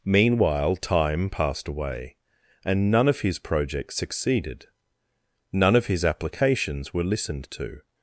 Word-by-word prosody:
Meanwhile 95 -6 +4
time 85 0 0
passed 75 -8 -3
away, 70 -4 -7 0.5
and 100 +2 +2
none 115 +5 +5
of 145 - +2
his 95 -4 -1
projects 70 -1 -4
succeeded - - -2 0.9
none 95 +2 +5
of 120 -1 +4
his 90 -3 0
applications 80 - 0
were 85 -1 -1
listened 80 -8 -3
to. - - -9
90 Hz, 125 wpm, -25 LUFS, 75-100 Hz, 0.9 s, none